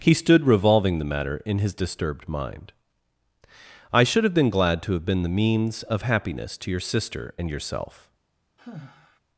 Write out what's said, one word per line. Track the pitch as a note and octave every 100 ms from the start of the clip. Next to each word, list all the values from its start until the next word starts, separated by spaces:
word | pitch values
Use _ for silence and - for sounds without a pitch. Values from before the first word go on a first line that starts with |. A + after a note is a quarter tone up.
He | -
stood | D#3+ - E3 C#3
revolving | G#2+ G#2 G#2+ F#2+ E2
the |
matter | D2 C#2+ C#2 D2
in | G#2+ G2+
his | G2+
disturbed | - F#2 - E2 C#2 -
mind. | D2+ B1+ - - _ _ _ _ _ _ _ _ - - - _
"I | A#2
should | B2 A3+
have | A3
been | F3 C3
glad | F#2+ F2 E2+
to | -
have | F2+
been | F2 F#2
the | F2
means | F#2 A2 A2 A2+ A2
of | - G#2+
happiness | A#2+ A2 G#2 C2+ A1 -
to | -
your | F#2
sister | - A2+ - - A#1+ -
and | E2+
yourself. | D2 - G#1 G1+ - _ _ _ _ _ _ A#3+ F#3 C3+ _ _ _ _